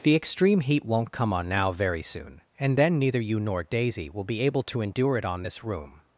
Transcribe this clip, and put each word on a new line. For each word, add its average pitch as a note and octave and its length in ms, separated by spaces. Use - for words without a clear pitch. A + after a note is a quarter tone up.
The D3+ 120
extreme F#3 460
heat C#3+ 220
won't A2+ 280
come A2+ 200
on F2+ 160
now F#2+ 240
very F2+ 300
soon, - 400
and C3+ 180
then D#3+ 220
neither C3 240
you A2 180
nor G2 240
Daisy A#2 460
will G2 140
be G#2+ 180
able C3+ 220
to - 180
endure B2+ 360
it G#2+ 80
on F2+ 180
this F#2 240
room." D2+ 360